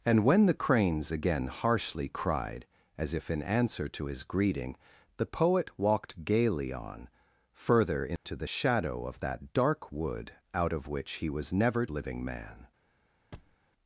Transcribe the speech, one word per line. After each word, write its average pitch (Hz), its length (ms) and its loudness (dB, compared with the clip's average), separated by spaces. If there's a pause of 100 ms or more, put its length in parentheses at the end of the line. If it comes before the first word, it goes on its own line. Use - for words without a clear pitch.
And 113 200 6
when 196 220 8
the 175 60 4
cranes 90 580 2
again 78 360 0
harshly 82 600 -2
cried, 62 580 -4 (320)
as 76 160 -2
if 80 160 -4
in 78 120 0
answer 98 480 0
to - 160 -6
his 69 180 -6
greeting, 87 540 0 (400)
the 113 80 0
poet 180 520 0
walked 101 480 0
gaily 95 480 2
on, 57 360 -10 (440)
further 82 500 2
into 78 320 -6
the 73 120 -6
shadow 76 600 -2
of 64 120 -10
that 67 340 -6
dark 135 380 0
wood 65 420 -4 (220)
out 85 180 2
of 71 140 -6
which 71 280 -6
he 80 140 -4
was 73 240 -4
never 110 380 2
living 64 320 -4
man. 57 440 -10 (1200)